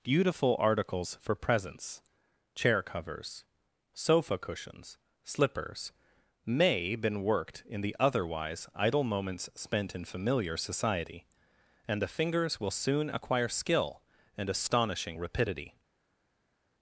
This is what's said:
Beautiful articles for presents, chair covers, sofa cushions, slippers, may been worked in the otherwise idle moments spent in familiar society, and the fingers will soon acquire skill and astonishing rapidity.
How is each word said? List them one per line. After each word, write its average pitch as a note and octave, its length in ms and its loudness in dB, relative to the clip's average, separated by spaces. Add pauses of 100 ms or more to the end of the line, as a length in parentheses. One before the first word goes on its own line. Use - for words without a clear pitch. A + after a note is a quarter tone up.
Beautiful D#3 540 4
articles G2+ 600 2
for - 160 -2
presents, - 680 -2 (520)
chair A2 300 2
covers, D#2+ 600 -10 (480)
sofa D#3+ 460 2
cushions, - 580 -10 (280)
slippers, - 680 0 (560)
may A2+ 480 2
been G#2+ 300 -2
worked G2 440 0
in G#2 120 -6
the G#2 180 -2
otherwise E2 760 0
idle A#2 260 4
moments G2 540 -2
spent G2+ 400 -2
in F2 80 -6
familiar F#2+ 520 -2
society, F2+ 680 -2 (640)
and G#2 120 0
the F#2+ 60 2
fingers E3 540 0
will G2 100 0
soon D3 400 0
acquire B2 380 0
skill G#2+ 520 -2 (360)
and G2 120 -2
astonishing G#2 680 0
rapidity. E2+ 600 -4 (1040)